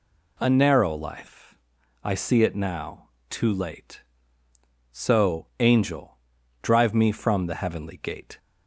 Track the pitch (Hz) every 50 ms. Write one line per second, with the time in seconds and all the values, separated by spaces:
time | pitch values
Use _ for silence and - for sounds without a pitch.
0 | _ _ _ _ _ _ _ _ - 127 131 131 139 143 143 127 101 85 78 76
1 | 78 78 78 - - - - - - - _ _ _ _ _ _ _ _ _ _
2 | _ 104 98 - - - 127 117 110 98 80 101 98 95 90 80 78 80 101 -
3 | - _ _ _ _ _ - - 117 113 104 92 90 82 80 - _ _ - -
4 | _ _ _ _ _ _ _ _ _ _ _ _ _ _ _ _ _ _ _ -
5 | - - 117 110 104 92 82 80 - _ _ - 120 120 120 113 98 - 82 76
6 | 76 - _ _ _ _ _ _ _ _ _ _ - - 117 117 120 107 107 113
7 | 110 110 104 - - 120 104 95 90 85 82 - - 87 82 82 76 80 82 -
8 | - 82 82 - - _ - _ _ _ _ _ _